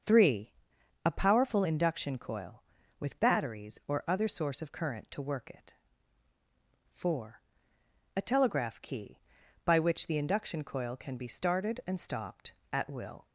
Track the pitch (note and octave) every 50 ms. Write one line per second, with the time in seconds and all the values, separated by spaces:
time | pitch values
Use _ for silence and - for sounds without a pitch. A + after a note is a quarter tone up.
0 | _ - A3 A#3 G#3 D3 A#2 G2 G#2+ - _ - _ _ _ _ _ _ _ _
1 | _ - - - - G3 G#3+ A#3+ C4 - - G3+ G3 E3 D#3 D3 E3 E3+ D#3 -
2 | - D3 C3+ A#2+ - - A2+ G#2 F2+ F2 A2 - _ _ _ _ _ _ _ _
3 | - C#3 - _ G#3 B3 C4 A3 E3 B2 A2 G#2+ G#2 G#2+ - - _ - C#3+ C#3+
4 | - - F3+ F#3+ G#3+ G#3 - - D#3+ C#3+ C3+ - D#3+ - - - E3+ D3 A#2+ G#2+
5 | - _ - - C3+ C#3 C#3+ B2+ _ - - - _ - _ _ _ _ _ _
6 | _ _ _ _ _ _ _ _ _ _ _ _ _ _ _ _ _ _ _ -
7 | - F3 D#3+ C3 A2 G#2+ A#2+ - _ _ _ _ _ _ _ _ _ _ _ _
8 | _ _ _ G3+ - - A#3+ C4+ C4+ B3 - C#3+ A#2+ A2+ - - - - C#3 A2+
9 | G2+ - - _ _ _ _ _ _ _ _ _ _ - E3 E3 D#3+ E3+ E3 -
10 | - - D#3+ D3+ D3 D3 F#3+ G#3+ - - - D#3 D3 - - C3+ B2 A#2+ B2+ -
11 | - C#3 C3 A#2+ B2 B2 - - - F3 F3+ F#3 F#3 G#3+ A#3 - - - F#3+ F3+
12 | - - C#3 A2+ G#2+ F#2 - _ _ - - _ _ _ - C#3 - - C#3+ B2+
13 | G2+ G#2 - - - _